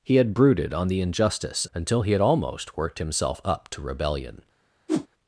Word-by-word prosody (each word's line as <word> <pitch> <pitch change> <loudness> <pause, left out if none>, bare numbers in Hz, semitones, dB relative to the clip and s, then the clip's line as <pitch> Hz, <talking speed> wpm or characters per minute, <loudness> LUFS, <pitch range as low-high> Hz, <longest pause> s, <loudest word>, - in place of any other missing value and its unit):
He 130 - +3
had 125 -5 +5
brooded 135 +3 +5
on 90 +3 -1
the 95 +1 0
injustice 95 +4 0
until 115 +8 0
he 105 - -1
had 100 -1 +3
almost 100 - +1
worked - - -4
himself 80 0 -2
up - - -3
to - - -9
rebellion. 70 -4 -5
95 Hz, 170 wpm, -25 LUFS, 85-115 Hz, -, had